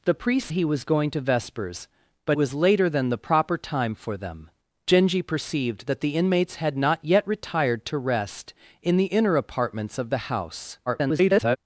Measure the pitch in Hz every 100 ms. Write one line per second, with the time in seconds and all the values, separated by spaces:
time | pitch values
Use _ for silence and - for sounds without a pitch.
0 | - 165 240 254 - 160 160 147 - 156
1 | 147 147 131 123 - - 92 87 - _
2 | _ _ - 147 139 139 180 196 180 143
3 | 127 120 - 160 160 170 - 143 117 107
4 | - 98 92 80 80 _ _ _ - 180
5 | 185 185 - 156 - 151 123 107 - 135
6 | 147 151 185 180 180 - 160 139 139 165
7 | 151 190 196 208 - 170 139 117 - 147
8 | 127 117 104 - - _ - _ 175 180
9 | 190 208 220 156 - - 120 110 107 -
10 | 117 123 - 120 82 - - - 123 120
11 | 135 156 185 190 - -